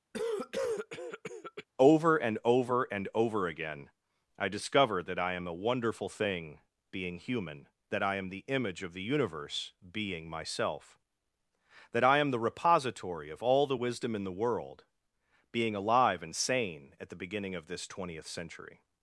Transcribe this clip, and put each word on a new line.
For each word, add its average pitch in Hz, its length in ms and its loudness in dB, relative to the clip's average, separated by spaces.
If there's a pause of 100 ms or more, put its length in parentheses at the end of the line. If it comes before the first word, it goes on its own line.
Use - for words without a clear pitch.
(1800)
Over 156 380 8
and 113 300 0
over 123 440 4
and 98 240 -4
over 107 340 2
again 78 420 -8 (480)
I 98 100 -2
discover 104 560 2
that 90 160 -6
I 90 140 0
am 87 120 -6
a 87 80 -6
wonderful 110 560 -2
thing, 87 500 -4 (320)
being 90 260 -6
human; 85 500 -6 (220)
that 104 140 -2
I 98 120 2
am 95 140 -4
the 95 180 -10
image 123 340 -2
of 87 120 -8
the 92 80 -8
universe, 95 720 -4 (180)
being 90 380 -6
myself; 80 680 -6 (920)
that 117 120 4
I 135 160 8
am 143 120 2
the 120 80 0
repository 110 920 0
of 78 140 -10
all 135 240 4
the 135 80 0
wisdom 120 400 -2
in 101 80 -2
the 95 100 -4
world, 90 520 -2 (680)
being 113 240 0
alive 104 480 4
and 82 140 -10
sane 87 640 -2
at 95 100 -14
the 90 80 -12
beginning 95 380 -6
of 80 100 -10
this 87 220 -8
twentieth 85 400 -10
century. - 500 -12 (240)